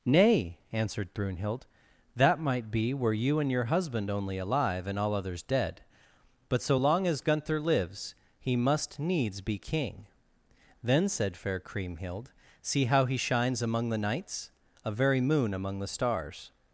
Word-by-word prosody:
"Nay," 170 - +6
answered 105 -4 -3
Brunhild, 105 +4 -4 0.5
"that - - +6
might 125 -8 -2
be 115 +1 +1
were 125 -5 +1
you 135 +8 +2
and 140 -3 +1
your 125 -1 +1
husband 120 - -1
only 100 -2 -3
alive, 95 -3 0
and 100 0 -3
all 105 +1 0
others 95 -4 -4
dead, - - -1 0.7
but 125 - +1
so 140 - +3
long 150 +8 +4
as 160 -7 +1
Gunther 155 0 +1
lives 100 - -1 0.2
he 125 -1 0
must 140 +5 +1
needs 140 - -1
be 105 +1 -3
King." 110 -8 -4 0.7
Then 145 - +4
said 100 - -1
fair 95 0 -4
Kriemhild, 95 - -8 0.3
"See 140 -2 +2
how 135 +1 +5
he 130 -1 -1
shines 120 0 +1
among 115 0 0
the 110 - 0
knights, 105 0 -3 0.3
a 110 - -2
very 135 +4 +3
moon 130 -6 +2
among 95 +1 -4
the 100 - -5
stars." - - -3
115 Hz, 160 wpm, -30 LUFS, 100-140 Hz, 0.7 s, Nay